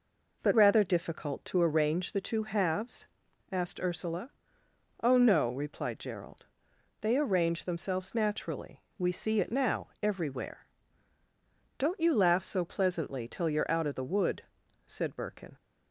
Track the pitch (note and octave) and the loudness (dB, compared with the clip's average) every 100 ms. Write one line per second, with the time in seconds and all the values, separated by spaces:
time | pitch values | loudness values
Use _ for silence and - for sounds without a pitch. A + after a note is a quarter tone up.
0 | _ _ _ _ G#3 A3+ G3+ G#3+ G3 E3+ | _ _ _ _ 2 6 6 6 2 0
1 | - D#3 D3 C#3 - F3+ E3+ D3+ D3+ E3 | 0 -6 -6 -6 -2 0 2 2 2 0
2 | F3+ G3 - A3 G#3+ G#3 F3+ E3 A#3+ - | -2 -6 -2 -4 -2 0 0 0 -4 -12
3 | - _ _ _ _ F#3 F3 - F3+ E3+ | -16 _ _ _ _ -4 -4 -2 -4 -2
4 | F3 E3 C4 _ _ _ _ _ _ - | -6 -6 -8 _ _ _ _ _ _ -2
5 | A#3+ B3+ B3 E3+ A#2+ B2+ D3 - C3+ A#2 | 2 6 6 4 2 -2 -6 -4 -4 -4
6 | C3+ A2 C#2 - - _ _ _ _ _ | -6 -6 -10 -16 -20 _ _ _ _ _
7 | G#3+ B3+ C4+ F#3 E3+ E3+ - E3+ - F#3 | 0 0 2 2 2 0 -4 -4 -2 -4
8 | F#3 A3+ G#3+ G#3 - B2 E2 D3 _ - | -2 -2 0 -2 -6 -6 -8 -16 _ -2
9 | F3+ F3 A3 A3 - C4 A#3+ A2 - _ | -2 0 0 0 0 0 0 -2 -6 _
10 | G#3+ F#3+ D#3 C3 G2 - _ _ _ _ | -2 0 -4 -4 -6 -8 _ _ _ _
11 | _ _ _ _ _ _ _ _ D4 F#4+ | _ _ _ _ _ _ _ _ -2 0
12 | E4 B3+ F3+ F3+ - F#3+ E3+ - F#3 F3+ | 2 4 4 4 0 -4 -4 0 0 0
13 | C#3+ C3 A#2 - E3 D3+ - E3 D3+ C3 | -4 -6 -6 -2 0 0 0 0 -2 -4
14 | C3 G3 E3 - - _ _ _ - - | -2 0 0 -2 -10 _ _ _ -16 -4
15 | D#3 - G#2 - - - _ _ _ | -4 -4 -8 -8 -16 -16 _ _ _